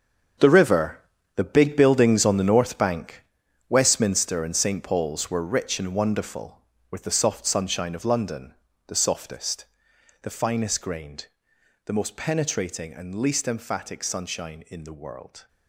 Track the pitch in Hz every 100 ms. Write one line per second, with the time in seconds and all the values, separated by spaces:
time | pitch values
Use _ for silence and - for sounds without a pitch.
0 | _ _ _ _ 143 180 175 87 80 -
1 | _ _ _ - 92 143 147 147 135 131
2 | 117 110 107 98 95 113 120 - 98 85
3 | - - _ _ _ _ _ 127 127 -
4 | 107 95 - 90 80 82 104 98 - 90
5 | 80 76 - 90 85 127 - - 95 95
6 | 107 101 - - - - _ _ _ 95
7 | - - 113 - - 104 92 - 87 85
8 | 117 120 95 71 65 _ _ _ _ -
9 | - - - 65 - - - _ _ _
10 | _ _ 101 - 113 117 107 - 95 82
11 | 73 71 - _ _ _ _ _ - 104
12 | 98 - - 160 143 - 90 - 82 73
13 | 90 98 139 139 - 113 - 98 - 90
14 | - 95 90 - 82 80 - 87 78 76
15 | 73 62 - - _ _